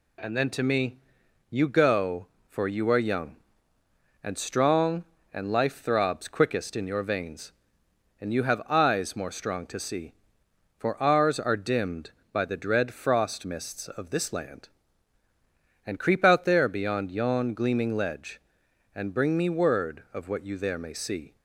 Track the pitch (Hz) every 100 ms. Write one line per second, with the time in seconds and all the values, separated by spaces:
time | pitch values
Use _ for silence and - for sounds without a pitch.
0 | _ - 110 117 135 135 131 135 127 -
1 | _ _ _ _ _ 120 147 160 147 107
2 | 92 87 92 _ _ - 98 101 110 120
3 | 110 95 76 69 _ _ _ _ _ _
4 | _ _ 107 95 - 127 139 160 165 170
5 | - _ _ 98 98 113 139 - - 113
6 | 98 85 - - 156 95 - 117 95 101
7 | 101 98 85 78 - _ _ _ _ _
8 | _ _ 104 120 131 113 - 156 147 104
9 | 90 107 92 - 110 92 85 95 - 98
10 | 78 _ _ _ _ _ _ _ 113 -
11 | 139 151 151 139 120 107 98 127 95 82
12 | 80 _ _ 107 92 92 92 113 123 -
13 | 139 120 107 - 95 82 - - - -
14 | 90 151 - 90 76 71 - _ _ _
15 | _ _ _ _ _ _ _ _ - 98
16 | - 185 185 175 175 175 127 101 101 101
17 | 95 95 120 127 123 110 120 120 117 107
18 | 95 76 - - _ _ _ _ _ 101
19 | 98 95 143 165 175 165 175 110 82 76
20 | - 98 90 98 98 95 98 87 85 -
21 | - 92 73 _